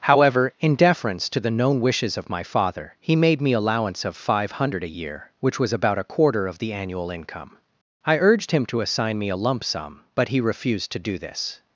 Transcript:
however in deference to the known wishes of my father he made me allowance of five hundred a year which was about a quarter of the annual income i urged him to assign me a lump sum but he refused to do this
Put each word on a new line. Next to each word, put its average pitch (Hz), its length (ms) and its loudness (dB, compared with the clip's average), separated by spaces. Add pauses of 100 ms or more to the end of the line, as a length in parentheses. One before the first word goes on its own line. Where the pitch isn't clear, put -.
however 135 540 6
in 156 160 4
deference 131 540 2
to - 100 -4
the 113 120 0
known 127 280 2
wishes 117 380 0
of 92 120 -8
my 87 120 -4
father 90 580 -2
he 160 160 0
made 160 240 4
me 135 140 2
allowance 107 500 0
of 92 140 -6
five 104 360 0
hundred 98 300 -2
a 87 60 -8
year 78 500 -10
which 131 200 0
was 117 120 0
about 104 280 0
a 95 40 -6
quarter 120 440 0
of 87 100 -8
the 110 160 -6
annual 92 380 -6
income 82 460 -12 (460)
i 156 140 2
urged 208 320 4
him 143 180 2
to 117 140 -2
assign 110 380 -2
me 101 100 -2
a 95 60 -2
lump 113 280 -2
sum 76 380 -8 (140)
but 123 140 2
he 127 120 0
refused 110 520 -2
to 110 60 -6
do 92 200 -4
this - 420 -10 (140)